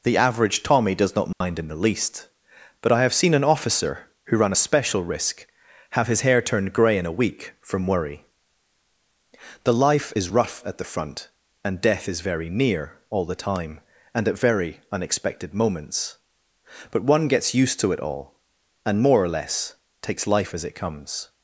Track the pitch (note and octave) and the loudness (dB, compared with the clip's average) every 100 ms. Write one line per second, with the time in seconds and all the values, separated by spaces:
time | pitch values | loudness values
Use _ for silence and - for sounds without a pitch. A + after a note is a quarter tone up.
0 | B2 G#2 B2 A2+ G#2+ - - C#3 G#2 F#2+ | 2 2 2 4 0 0 4 4 4 2
1 | G2 G#2+ - - F2+ E2+ D#2+ D#2 A2 G2 | 0 0 -4 -4 -4 -4 -8 -2 0 0
2 | - - - _ _ - - _ - A#2 | -6 -8 -18 _ _ -20 -20 _ 2 4
3 | B2+ - F3+ D3+ C#3+ D3+ - - D2+ C#2 | 4 2 4 4 4 2 2 0 -2 -6
4 | - _ - A2+ G#2 F#2 - D3+ - G#2 | -14 _ -2 2 4 2 2 2 2 -2
5 | E2+ D2+ - - - _ _ - _ - | -2 -4 -4 -6 -18 _ _ -20 _ -2
6 | A#2 A2 C3 B2 A#2 A2 G2 - A2+ G2+ | 0 2 4 2 2 -2 0 4 4 4
7 | E2+ F2 A#2 - - _ - F#2+ F#2 F#2 | -2 -2 -2 -2 -18 _ -6 -4 0 0
8 | D2+ C#2+ _ _ _ _ _ _ _ _ | -2 -10 _ _ _ _ _ _ _ _
9 | _ _ _ _ - - - A#2 C#3 D3 | _ _ _ _ -20 -4 0 4 4 2
10 | - G#2+ F2+ A2 A#2 - - - - - | 0 -4 0 0 0 -6 -12 -10 -8 -6
11 | D2 D2 - _ _ _ G2+ F2+ A2+ G2 | -6 -10 -16 _ _ _ -6 0 2 2
12 | - E2+ F#2 E2 E2 G2 C3 F2 C#2+ - | -4 -6 -4 -4 -4 0 0 0 -4 -14
13 | _ G#2 E2+ F2 - F#2+ D#2+ D#2 _ _ | _ -6 -4 -6 -4 -4 -6 -12 _ _
14 | _ A#2 G#2+ G2 B2 G#2+ E2+ - _ G2 | _ -2 -2 2 2 2 -2 -8 _ -8
15 | E2+ - - - E2+ G2 A2+ E2+ D2 - | -4 -4 -4 -6 -8 -2 -2 -2 -8 -8
16 | - - _ _ _ _ _ - - - | -8 -12 _ _ _ _ _ -20 -6 -2
17 | A#2+ D3+ D#3 C3 - B2+ C3 - G2+ E2+ | 2 2 4 0 2 2 2 2 -2 -2
18 | D2+ C#2+ C2+ _ _ _ _ _ A2 G#2 | -4 -8 -12 _ _ _ _ _ -2 2
19 | C3+ B2 F2+ D#2+ D2+ - - - _ _ | 4 4 4 -2 -4 -6 -8 -14 _ _
20 | - G2+ - G#2 F#2 F2 D#2+ - F2+ D2+ | -8 -6 0 0 0 -6 -10 -8 -8 -8
21 | C#2+ - - _ | -12 -12 -12 _